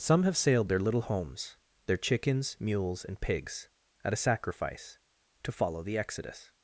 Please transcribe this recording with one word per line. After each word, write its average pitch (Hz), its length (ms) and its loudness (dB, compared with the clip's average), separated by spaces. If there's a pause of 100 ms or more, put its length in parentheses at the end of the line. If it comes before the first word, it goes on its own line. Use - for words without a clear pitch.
Some 170 220 6
have 185 120 2
sailed 120 320 4
their 95 120 4
little 110 220 2
homes, 90 560 -4 (280)
their 95 100 2
chickens, 135 640 0
mules, 98 460 -2
and - 160 -8
pigs, - 480 -4 (340)
at 101 120 -2
a - 20 0
sacrifice, - 840 -2 (460)
to 127 80 -4
follow 82 320 -2
the 104 140 -2
exodus. - 560 -8 (100)